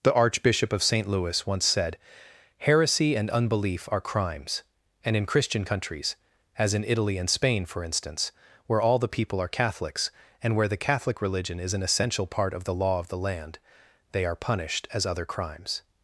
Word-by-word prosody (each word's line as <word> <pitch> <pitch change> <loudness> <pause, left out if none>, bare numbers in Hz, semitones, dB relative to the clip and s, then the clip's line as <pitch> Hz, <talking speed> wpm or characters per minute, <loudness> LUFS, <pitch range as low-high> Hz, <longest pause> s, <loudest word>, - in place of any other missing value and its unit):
The 135 - +6
archbishop 120 -1 +4
of 105 - 0
Saint 105 +6 +4
Louis 90 -3 0
once 95 -2 -1
said: - - +3 0.6
'Heresy 150 0 +5
and 105 0 -1
unbelief 110 -6 0
are - - +1
crimes; - - -3 0.4
and 115 -1 +2
in 105 -2 0
Christian 120 -7 +2
countries, 90 -6 -3 0.4
as 105 -1 +2
in 105 0 0
Italy 105 -5 +1
and 90 0 -3
Spain, 115 -8 +3
for 85 0 -8
instance, 80 -1 -2 0.3
where 110 -2 +2
all 115 +3 +5
the 120 -3 -2
people 105 -5 -2
are 90 - -3
Catholics, - - -1 0.3
and 115 -2 +1
where 105 -1 +3
the 105 - -2
Catholic 130 -5 0
religion 90 -3 -3
is 90 +2 -3
an 95 -2 -2
essential 100 0 +2
part 95 0 -1
of 90 - -8
the 95 - -3
law 95 0 +1
of 85 - -9
the 95 - -5
land, 85 -5 -6 0.5
they 95 -1 0
are 85 -1 -2
punished - - -2
as - - +1
other - - -3
crimes. - - -5
100 Hz, 185 wpm, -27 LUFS, 90-115 Hz, 0.6 s, The